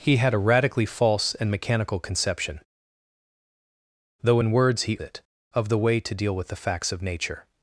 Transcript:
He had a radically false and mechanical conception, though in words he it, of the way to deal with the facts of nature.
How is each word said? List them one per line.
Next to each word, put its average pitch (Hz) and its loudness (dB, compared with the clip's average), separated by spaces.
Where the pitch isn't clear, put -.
He 143 4
had 123 2
a 107 2
radically 120 2
false - 0
and 107 -2
mechanical 104 -2
conception, 87 -4
though 117 4
in 113 2
words 127 2
he 110 -4
it, - -12
of 110 -2
the 110 2
way 113 2
to - -8
deal 101 -2
with 92 -6
the 101 -8
facts - -4
of 90 -8
nature. 87 -6